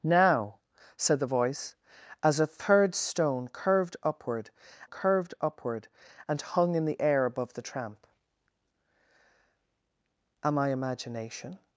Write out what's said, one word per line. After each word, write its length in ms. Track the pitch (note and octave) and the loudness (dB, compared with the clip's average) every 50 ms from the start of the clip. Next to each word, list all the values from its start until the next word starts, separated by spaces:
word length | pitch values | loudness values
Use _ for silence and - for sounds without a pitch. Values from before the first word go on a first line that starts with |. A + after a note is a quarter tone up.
| - | 2
"Now," 520 | D#3+ E3+ F3 F#3 F#3 D#3 A#2+ G#2 G#2 - _ _ _ _ _ - - _ | 4 6 6 6 6 6 4 0 -4 -10 _ _ _ _ _ -20 -20 _
said 220 | - - - D3+ C3+ | -6 0 0 2 2
the 60 | C#3 | 2
Voice, 500 | B2 C3 B2 A#2+ B2+ C#3+ - - - - _ _ _ - - - - - _ - | 0 2 0 0 0 -2 -6 -12 -14 -16 _ _ _ -20 -20 -20 -20 -12 _ 2
as 160 | D#3 C#3+ D3+ | 2 4 2
a 80 | D#3 | 0
third 480 | D3 - - - - G3+ G3+ G3+ F#3+ F3 | -2 -2 -10 2 4 6 6 6 4 0
stone 520 | - - - - - E3 D3 C3+ B2+ B2 | -4 -8 -4 -2 0 0 0 0 -2 -4
curved 500 | B2 - - - F#3+ F#3+ F#3+ F#3 F3 - - - | -8 -12 -4 0 2 2 2 2 -2 -8 -4 -4
upward 460 | D#3 D3+ _ - B2+ A#2 A2+ G#2+ - _ _ - - - - - | -4 -4 _ -6 -6 -6 -6 -6 -12 _ _ -20 -20 -20 -20 -20
curved 500 | _ - - - F#3+ F#3+ F#3+ F3+ F3 - _ | _ -14 -2 0 2 2 2 0 -4 -6 _
upward 460 | - D#3 - - - B2 A#2 A2 - - _ _ - - - - - | -4 -4 -4 -4 -6 -6 -6 -6 -8 -14 _ _ -20 -20 -20 -16 -6
and 120 | - D3+ D3 | -4 -4 -4
hung 360 | - - - F3+ F3 F3 E3+ | -4 -2 0 2 2 2 2
in 100 | E3 D#3+ | 0 0
the 140 | D#3 - - | -2 -2 0
air 260 | - D3+ C#3+ C3+ B2+ | 0 2 2 2 0
above 280 | B2 A#2+ B2+ B2 A#2 - | 0 -2 -4 -8 -6 -8
the 80 | - | -12
tramp. 440 | A#2 - - C3+ A#2+ G#2+ G#2+ _ _ _ _ _ _ _ _ _ _ _ _ _ _ _ _ _ _ _ _ _ _ _ _ _ _ _ _ _ _ _ _ _ _ _ _ _ _ _ _ _ _ _ _ _ _ _ _ _ - | -12 -10 -10 -10 -10 -10 -12 _ _ _ _ _ _ _ _ _ _ _ _ _ _ _ _ _ _ _ _ _ _ _ _ _ _ _ _ _ _ _ _ _ _ _ _ _ _ _ _ _ _ _ _ _ _ _ _ _ -4
"Am 140 | D3+ D3 | -2 0
I 120 | C#3+ C#3 C#3 | 0 0 -2
imagination?" 880 | C3+ C3 C3 C3 B2+ - - A#2+ A#2 A#2 A2+ A#2 - - - B2 F#3 G3 _ _ _ | -2 -4 -4 -6 -8 -8 -10 -12 -10 -10 -10 -12 -12 -14 -14 -16 -16 -18 _ _ _